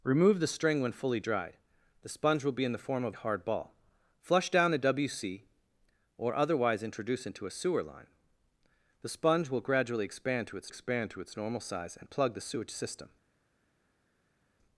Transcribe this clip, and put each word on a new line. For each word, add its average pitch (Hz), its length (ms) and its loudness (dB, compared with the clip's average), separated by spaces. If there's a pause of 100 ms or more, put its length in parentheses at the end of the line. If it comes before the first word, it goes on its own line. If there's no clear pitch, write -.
Remove 175 360 6
the 156 80 2
string 151 340 2
when 123 100 0
fully 123 280 0
dried. 95 380 -2 (440)
The - 80 -12
sponge 151 340 0
will 139 80 2
be 131 140 0
in 120 60 0
the 110 80 -2
form 127 260 -2
of 107 100 -2
hard 107 300 -4
ball. 104 300 -4 (440)
Flush 180 300 2
down 175 240 6
a 147 60 0
W 135 280 2
C 98 360 -6 (760)
or 120 180 -2
otherwise 120 480 2
introduce 113 440 -4
into 101 180 -10
a 90 60 -6
sewer 165 320 -2
line. 73 240 -12 (960)
The 117 60 -8
sponge 160 400 2
will 127 120 0
gradually 120 440 2
expand 120 420 -4
to 101 100 -10
its - 160 -12
expand 117 440 -4
to 95 100 -12
its - 160 -10
normal 110 240 -4
size 87 400 -8
and - 100 -16
plug 127 240 0
the 98 60 -6
sewage - 300 -8
system. - 400 -10 (1700)